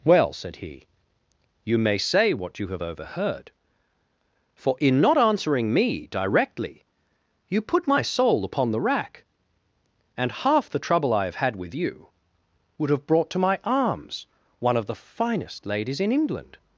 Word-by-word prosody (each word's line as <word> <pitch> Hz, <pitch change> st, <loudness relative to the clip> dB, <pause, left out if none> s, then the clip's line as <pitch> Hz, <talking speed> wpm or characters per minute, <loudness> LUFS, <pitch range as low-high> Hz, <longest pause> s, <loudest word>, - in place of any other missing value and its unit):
Well, -, -, +6 dB
said -, -, -10 dB
he, -, -, -14 dB, 0.8 s
you 115 Hz, +2 st, +1 dB
may 105 Hz, -2 st, +2 dB
say 100 Hz, -, +4 dB
what 90 Hz, -, -8 dB
you 100 Hz, -3 st, -5 dB
have 95 Hz, -2 st, -6 dB
overheard; 85 Hz, -2 st, -6 dB, 1.0 s
for, 130 Hz, -1 st, -1 dB
in 135 Hz, -1 st, +4 dB
not 310 Hz, -, +6 dB
answering 155 Hz, -, +3 dB
me 240 Hz, +2 st, +1 dB
directly, -, -, -1 dB, 0.6 s
you 210 Hz, +3 st, +1 dB
put 350 Hz, +9 st, -1 dB
my 280 Hz, +1 st, +4 dB
soul 250 Hz, -2 st, +2 dB
upon 130 Hz, -4 st, -1 dB
the 110 Hz, +1 st, -1 dB
rack; -, -, -2 dB, 0.9 s
and 125 Hz, 0 st, -1 dB
half 285 Hz, +1 st, +2 dB
the -, -, -3 dB
trouble 170 Hz, -8 st, +1 dB
I 100 Hz, -3 st, +2 dB
have 90 Hz, -, -6 dB
had 130 Hz, -6 st, 0 dB
with 90 Hz, -2 st, -10 dB
you -, -, -5 dB, 0.7 s
would 150 Hz, -1 st, -2 dB
have 145 Hz, 0 st, 0 dB
brought 160 Hz, 0 st, +3 dB
to 185 Hz, -, -2 dB
my 190 Hz, +1 st, +2 dB
arms 255 Hz, -6 st, -1 dB, 0.3 s
one 125 Hz, 0 st, +2 dB
of 110 Hz, -3 st, -1 dB
the -, -, -5 dB
finest 230 Hz, -, -5 dB
ladies 105 Hz, +7 st, -3 dB
in 205 Hz, +5 st, +1 dB
England. 300 Hz, +2 st, -2 dB
145 Hz, 160 wpm, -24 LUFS, -, 1.0 s, Well